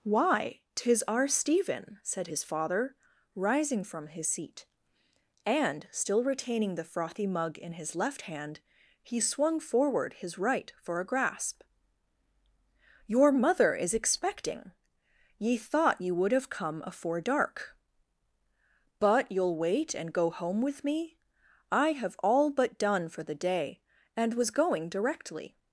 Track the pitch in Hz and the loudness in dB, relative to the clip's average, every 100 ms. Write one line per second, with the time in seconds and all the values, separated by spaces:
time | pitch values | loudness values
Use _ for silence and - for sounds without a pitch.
0 | 214 214 359 214 - - _ - 240 226 | 2 2 4 2 0 -10 _ -4 2 2
1 | - 226 277 - - 339 359 127 - 208 | 2 0 2 0 2 2 2 -4 -8 -10
2 | - - 170 156 - 156 160 185 262 - | -8 -6 -4 -6 -4 -2 0 0 -2 -6
3 | _ _ _ 196 196 277 294 220 - 165 | _ _ _ -2 0 2 0 -2 -4 -10
4 | 151 165 160 - 160 - - _ _ _ | -12 -6 -4 -4 -8 -14 -20 _ _ _
5 | _ _ _ _ 202 285 214 147 - - | _ _ _ _ -2 0 0 -4 -10 -8
6 | - 208 254 269 - 233 208 170 160 180 | 0 2 2 -2 -2 -2 0 -2 -6 -4
7 | 165 - 202 175 165 151 170 165 156 165 | -4 -4 -2 -2 -4 -6 -12 -10 -8 -2
8 | 233 277 - 151 151 156 _ _ _ _ | -4 -4 -10 -10 -10 -12 _ _ _ _
9 | - 240 214 - 302 320 - 240 285 202 | -6 -2 -2 2 0 0 0 2 2 0
10 | - - 180 175 208 262 - - - 170 | -2 -8 -12 -2 -2 -2 -4 -14 -6 -4
11 | 190 262 226 - - - - _ _ _ | -2 -2 -2 -4 -8 -10 -20 _ _ _
12 | _ _ _ _ _ _ _ _ _ - | _ _ _ _ _ _ _ _ _ -20
13 | - 233 285 269 269 359 185 85 175 226 | 0 6 6 6 4 6 4 4 -2 0
14 | - - 359 - - - - _ _ _ | 0 0 -2 -4 -8 -8 -14 _ _ _
15 | _ _ _ _ 214 240 - 294 320 - | _ _ _ _ -2 -2 0 2 4 2
16 | 180 175 190 254 - - 165 160 185 - | -2 0 2 2 0 -6 -4 -6 -10 -8
17 | 170 170 170 285 - - - _ _ _ | -4 -4 0 0 0 -4 -16 _ _ _
18 | _ _ _ _ _ _ _ _ _ _ | _ _ _ _ _ _ _ _ _ _
19 | 208 233 262 190 180 160 165 240 311 - | 4 4 2 0 0 2 0 0 0 -6
20 | 165 180 170 - 175 202 269 285 285 311 | -4 0 0 0 -2 0 -2 -2 -2 -2
21 | 330 _ _ _ _ _ _ 233 302 294 | -4 _ _ _ _ _ _ 2 2 0
22 | 196 - 196 254 294 285 240 - 208 196 | -4 0 4 4 4 2 0 2 2 2
23 | 165 - 156 147 180 185 139 - _ _ | 0 -8 -8 -2 0 0 -2 -8 _ _
24 | _ - 233 233 226 226 339 185 165 196 | _ -2 0 2 0 2 2 0 -2 -2
25 | 233 330 - 156 - _ _ | -2 -2 -8 -12 -12 _ _